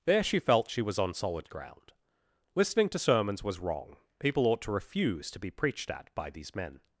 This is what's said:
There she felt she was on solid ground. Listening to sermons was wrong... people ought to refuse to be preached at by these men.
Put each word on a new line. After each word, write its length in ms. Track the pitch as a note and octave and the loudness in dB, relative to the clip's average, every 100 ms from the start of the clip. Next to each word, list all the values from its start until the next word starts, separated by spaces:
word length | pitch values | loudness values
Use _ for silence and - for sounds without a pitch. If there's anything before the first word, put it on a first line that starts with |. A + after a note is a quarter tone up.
There 180 | - G#3 | 4 2
she 160 | G3+ F#3+ | 4 0
felt 300 | - A#2 - | 4 4 4
she 120 | - | -2
was 180 | G#2 G2 | -2 0
on 140 | F#2 | 0
solid 360 | E2+ G2 E2 - | 0 -4 -4 -6
ground. 440 | D#2 C2+ - - _ _ _ _ _ _ | -12 -12 -16 -20 _ _ _ _ _ _
Listening 340 | - G3 - G#3 | 0 2 2 2
to 100 | E3+ | 2
sermons 440 | - A#2 G2+ G2+ | 4 4 4 -2
was 160 | G#2 F2+ | -4 -4
wrong... 380 | F2 D2 B1+ - _ _ | -4 -4 -8 -20 _ _
people 280 | C#3+ C#3+ A#2+ | -2 2 2
ought 140 | A2+ | 2
to 80 | - | 0
refuse 580 | G2+ - F#3+ D#3+ E2 - | -4 -4 -2 0 -2 -8
to 100 | - | -8
be 120 | F#2+ | -10
preached 400 | - D3 - - | -4 -4 -4 -8
at 180 | C2 - | -8 -8
by 160 | - D2+ | -8 -8
these 240 | D2+ D#2 | -12 -10
men. 260 | G2+ E2+ C2 _ _ | -8 -8 -10 _ _